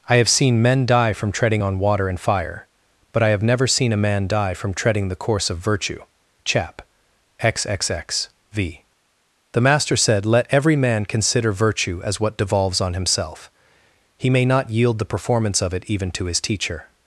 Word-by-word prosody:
I 120 Hz, -, +6 dB
have 120 Hz, -4 st, +5 dB
seen 125 Hz, -3 st, +5 dB
men 130 Hz, +2 st, +3 dB
die 120 Hz, -3 st, +3 dB
from 105 Hz, +1 st, -4 dB
treading 110 Hz, +1 st, 0 dB
on 95 Hz, -1 st, -2 dB
water 100 Hz, -1 st, 0 dB
and 90 Hz, -1 st, -5 dB
fire, -, -, -3 dB, 0.4 s
but 115 Hz, -, -1 dB
I 110 Hz, -, +4 dB
have 105 Hz, 0 st, +1 dB
never 125 Hz, +3 st, +2 dB
seen 120 Hz, 0 st, +3 dB
a -, -, -1 dB
man 100 Hz, -1 st, 0 dB
die 100 Hz, -2 st, -1 dB
from 100 Hz, -, -6 dB
treading 105 Hz, 0 st, -1 dB
the 95 Hz, -, -8 dB
course 100 Hz, -7 st, 0 dB
of 85 Hz, -, -6 dB
virtue.' 105 Hz, +3 st, -3 dB, 0.4 s
CHAP. -, -, -2 dB, 0.6 s
X -, -, 0 dB
X -, -, -2 dB
X -, -, -3 dB, 0.2 s
V. 100 Hz, -7 st, -6 dB, 0.7 s
The -, -, +1 dB
Master 140 Hz, +1 st, +3 dB
said, 100 Hz, -1 st, +3 dB
'Let 115 Hz, +2 st, +3 dB
every 150 Hz, +3 st, +4 dB
man 120 Hz, -6 st, +1 dB
consider 110 Hz, +2 st, +1 dB
virtue 100 Hz, -3 st, -1 dB
as 105 Hz, -3 st, -3 dB
what 110 Hz, 0 st, -3 dB
devolves 95 Hz, -3 st, 0 dB
on 90 Hz, -2 st, -3 dB
himself. 90 Hz, -1 st, -2 dB, 0.7 s
He 130 Hz, -, -1 dB
may 130 Hz, -1 st, +3 dB
not 130 Hz, -2 st, +1 dB
yield 115 Hz, 0 st, +1 dB
the 110 Hz, -4 st, -6 dB
performance 110 Hz, -5 st, 0 dB
of 95 Hz, -1 st, -3 dB
it 90 Hz, -, -6 dB
even 100 Hz, -4 st, -4 dB
to 100 Hz, -2 st, -5 dB
his 85 Hz, -1 st, 0 dB
teacher.' -, -, -4 dB
110 Hz, 195 wpm, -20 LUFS, 95-120 Hz, 0.7 s, I